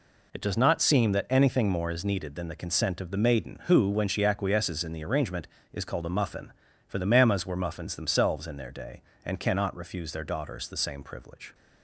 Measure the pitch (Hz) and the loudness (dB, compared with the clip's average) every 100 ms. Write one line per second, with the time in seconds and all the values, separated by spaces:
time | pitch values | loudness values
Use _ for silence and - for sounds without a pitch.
0 | _ _ _ - 104 101 131 165 - 139 | _ _ _ -4 -2 4 4 4 4 4
1 | 113 98 - 131 139 131 104 90 85 82 | 4 2 2 4 4 4 2 2 0 -2
2 | 101 98 73 73 85 80 90 - 104 90 | -2 -2 -4 -6 -8 -6 -2 0 0 -2
3 | 87 98 117 120 69 - - 170 101 101 | -4 0 4 2 0 -12 4 4 6 2
4 | 104 - 101 101 98 107 98 80 85 80 | 0 2 2 2 0 0 0 -4 -6 -6
5 | 78 135 104 90 - _ _ - - 90 | -2 0 0 -2 -8 _ _ -8 -4 -4
6 | 85 92 95 - - - _ _ _ 101 | -2 -2 -2 -4 -12 -18 _ _ _ -2
7 | 95 120 123 98 95 90 87 - 82 - | 4 6 6 4 -2 -2 -2 -4 -8 -6
8 | 80 - 104 76 80 71 62 64 60 - | 0 2 2 0 -6 -10 -10 -10 -12 -14
9 | _ _ 90 95 117 95 101 - 85 92 | _ _ -8 -2 0 0 0 -4 -10 -8
10 | 80 80 78 82 76 60 - - - 71 | -6 -8 -6 -6 -6 -10 -6 -4 -4 -6
11 | 71 - - - - _ _ _ | -12 -14 -14 -18 -20 _ _ _